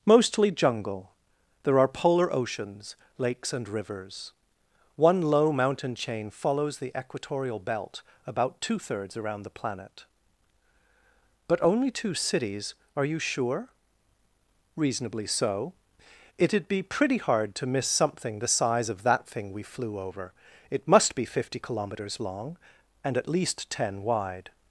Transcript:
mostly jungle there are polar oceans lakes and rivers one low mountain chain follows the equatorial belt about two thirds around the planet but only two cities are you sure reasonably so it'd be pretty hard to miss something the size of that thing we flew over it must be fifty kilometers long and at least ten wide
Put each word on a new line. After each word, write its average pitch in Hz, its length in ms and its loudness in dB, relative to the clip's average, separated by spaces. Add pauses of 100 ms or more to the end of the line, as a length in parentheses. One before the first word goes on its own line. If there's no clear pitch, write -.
mostly 214 440 8
jungle 104 640 0 (520)
there 135 140 4
are 131 100 8
polar 175 460 4
oceans 104 640 -6 (240)
lakes 123 340 -4
and 120 160 -6
rivers 101 640 -8 (640)
one 175 260 6
low 151 300 4
mountain 131 420 0
chain 107 380 -6
follows 143 480 -2
the 127 180 -8
equatorial 131 640 -6
belt 104 420 -6 (240)
about 123 360 -2
two 226 180 -2
thirds 98 360 -6
around 107 280 -6
the 98 80 -12
planet 98 540 -10 (1400)
but 170 140 2
only 240 300 4
two 185 240 -4
cities 104 580 -4 (220)
are 143 100 2
you 156 140 -2
sure 147 500 -2 (1040)
reasonably 117 520 -2
so 113 460 -2 (680)
it'd 180 280 2
be 196 140 0
pretty 269 360 2
hard 110 380 2
to 135 120 -6
miss 127 200 0
something 131 520 0
the 113 80 -4
size 117 420 2
of 98 140 -6
that 123 240 4
thing 101 260 -10
we 104 100 -8
flew 107 360 -8
over 95 340 -10 (380)
it 139 160 -4
must - 260 6
be 123 120 -2
fifty - 340 -6
kilometers 101 600 -6
long 110 380 -6 (460)
and 131 140 0
at - 120 -2
least 170 400 -2
ten 101 320 -4
wide 98 480 -4 (220)